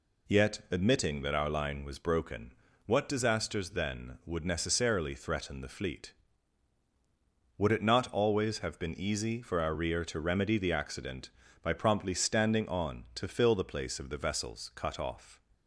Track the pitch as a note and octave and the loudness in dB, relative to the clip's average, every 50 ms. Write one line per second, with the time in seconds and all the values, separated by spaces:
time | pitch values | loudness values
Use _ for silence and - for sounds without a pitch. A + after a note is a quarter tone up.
0 | _ _ _ _ _ - G2+ G2+ G#2 G#2+ - - - - G2+ F2+ F#2 A2+ C3+ C3+ | _ _ _ _ _ 4 6 6 6 6 2 -4 -6 -4 0 2 4 4 4 4
1 | - D#2+ D2 C#2+ C2+ C#2+ D2 D2 D2+ D2+ D2+ D2+ D2 C#2+ C#2+ C#2+ C#2 C#2+ C#2 - | 2 -2 -2 -2 -2 0 0 2 2 2 0 0 0 -2 -4 -6 -8 -8 -10 -4
2 | - E2+ E2 E2 D#2+ - C2 A#1 A1+ B1 - _ _ _ _ _ _ - G#2+ C#3 | 0 2 2 2 2 -2 -10 -12 -12 -16 -18 _ _ _ _ _ _ 0 2 2
3 | C#3+ - D3 B2+ B2 A#2+ A2 G#2+ - - - G#2+ F#2 E2+ G2 F2+ D#2+ C#2+ B1+ A#1+ | 2 0 -2 2 2 2 2 2 0 -2 -2 -4 -4 -2 -2 -2 -2 -2 -4 -8
4 | B1 B1 C2 - _ D2+ E2 E2 D#2 F2+ F2 E2 - F#2 - - B2 A#2+ A2 F2+ | -10 -12 -14 -14 _ -6 -4 -2 0 -2 -2 -2 0 0 2 2 4 2 2 2
5 | D#2 C#2+ C#2 - - - D#2+ C#2 - - C#2+ C2+ C2 C2 - - G#2 F2+ C2+ - | 0 -2 -6 -6 -4 -2 -2 -2 -2 -8 -10 -10 -10 -10 -8 -4 -4 -4 -4 -6
6 | - - _ _ _ _ _ _ _ _ _ _ _ _ _ _ _ _ _ _ | -14 -20 _ _ _ _ _ _ _ _ _ _ _ _ _ _ _ _ _ _
7 | _ _ _ _ _ _ _ _ _ _ _ - G2 G#2 A2+ - G2 A2 A#2 B2+ | _ _ _ _ _ _ _ _ _ _ _ 0 2 2 2 4 4 4 4 4
8 | B2 - - G2 G#2 G#2+ G#2 G#2 G#2+ A2 G#2 - - E2+ D#2+ - F2 D#2+ D#2+ - | 2 0 0 2 2 2 2 2 0 0 -2 -4 -6 -6 -4 -4 -6 -6 -4 -4
9 | F#2 G2+ G#2+ G2+ G#2+ A2+ A2+ A#2+ B2 - F#2 E2+ D#2+ D#2+ D#2+ D2+ E2+ E2 E2 E2+ | -2 -2 0 0 -2 -2 -4 -6 -4 -2 0 0 2 0 0 0 0 0 0 0
10 | E2 - - D#2+ D2+ E2+ F2+ G2 G2+ G2 A2 G#2+ F#2 F2+ E2 D2+ D2 - - - | -2 -4 -6 -2 0 0 2 2 2 2 2 2 2 2 0 0 -2 -4 -8 -8
11 | B1 C2 C2 C2 - - _ - - - - _ _ E2+ E2 - - A2+ G#2+ G2+ | -8 -8 -10 -10 -14 -16 _ -20 -20 -20 -20 _ _ -4 -2 2 4 2 2 4
12 | - F#2+ F2+ - - - - A2 A2 A2 A2 A2 G#2+ - F2+ F2+ E2 D2 B1 A#1+ | 0 -2 0 0 0 2 2 2 4 4 2 2 0 0 -2 -2 -2 -2 -4 -8
13 | A#1 - - - - F#2 - - B2 A#2 A2+ F#2+ F2+ - - C#2+ C2+ B1 - - | -14 -14 -10 -8 -8 -6 2 4 6 6 6 4 0 -2 -4 -6 -4 -4 -6 -8
14 | C#2+ C2 D2 C#2+ - D#2 D2 - - B1 G#1+ - - - _ - - D2+ - - | -6 -6 -6 -2 -2 -2 -2 -2 -6 -6 -10 -12 -14 -14 _ -6 -4 -4 -4 -4
15 | D2 B1+ A#1+ - - - - _ _ _ _ _ _ | -6 -6 -6 -8 -16 -20 -20 _ _ _ _ _ _